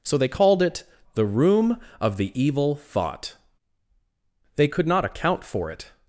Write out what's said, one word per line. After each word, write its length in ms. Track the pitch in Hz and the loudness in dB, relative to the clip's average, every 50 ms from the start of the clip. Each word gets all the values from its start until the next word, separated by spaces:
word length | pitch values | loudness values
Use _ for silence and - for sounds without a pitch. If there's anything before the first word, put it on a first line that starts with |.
| _ | _
So 140 | - 160 | -2 0
they 100 | 139 131 | 0 0
called 340 | 131 - - 202 196 202 175 | -2 2 2 4 4 4 4
it 220 | 180 170 - - - _ _ _ _ _ _ | 2 -2 -2 -8 -18 _ _ _ _ _ _
the 120 | 110 110 | -2 -2
room 540 | 101 101 113 147 185 202 220 226 226 233 233 - - - - | 0 2 2 4 4 4 4 2 0 0 -4 -8 -20 -8 -2
of 180 | - 110 98 | -2 -2 0
the 140 | 98 98 95 - 123 | 0 -4 -2 -2 -2
Evil 360 | 131 147 135 139 143 147 147 | -2 0 0 0 0 -2 -2
Thought. 600 | 147 - - - 101 87 76 - - - - - _ _ _ _ _ _ _ _ _ _ _ _ _ _ _ _ _ _ _ _ _ _ _ _ | -4 -10 -6 -4 -2 -2 -2 -6 -10 -14 -16 -16 _ _ _ _ _ _ _ _ _ _ _ _ _ _ _ _ _ _ _ _ _ _ _ _
They 120 | - 147 | 0 0
could 200 | 147 - - 160 | 0 0 -2 -2
not 180 | 160 175 190 143 | 0 0 0 -2
account 380 | 98 - - - 165 185 - - | -4 -8 -2 -2 -2 -2 -2 -6
for 280 | - - 101 85 80 | -8 -6 -6 -6 -6
it. 220 | 80 - - - _ _ _ | -8 -12 -16 -20 _ _ _